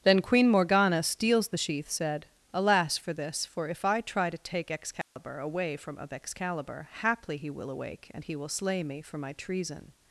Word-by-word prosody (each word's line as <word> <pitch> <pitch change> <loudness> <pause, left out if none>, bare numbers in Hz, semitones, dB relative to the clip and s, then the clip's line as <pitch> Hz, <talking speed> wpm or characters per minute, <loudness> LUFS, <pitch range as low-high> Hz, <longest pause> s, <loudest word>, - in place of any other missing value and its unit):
Then 190 0 +8
Queen 245 +5 +7
Morgana 195 -4 +6
steals 225 +3 +3
the 175 - -3
sheath 155 -3 -2
said," 150 -2 -2 0.3
Alas, 185 -4 +5
for 170 - -5
this, 150 -2 -3
for 165 -2 -6
if 175 +2 -6
I 210 +4 +3
try 185 -6 -1
to 170 - -8
take 170 0 -5
Excalibur 155 0 -7
away 155 +1 -3
from 150 0 -12
of 145 -1 -11
Excalibur. 160 +1 -6
haply 225 -9 +1
he 145 0 -8
will 135 - -9
awake 135 - -9
and 150 - -11
he 160 - -7
will 145 +1 -7
slay 190 +3 -1
me 145 -1 -7
for 155 0 -13
my 140 -2 -7
treason." 165 -3 -6
170 Hz, 195 wpm, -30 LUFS, 150-190 Hz, 0.3 s, Then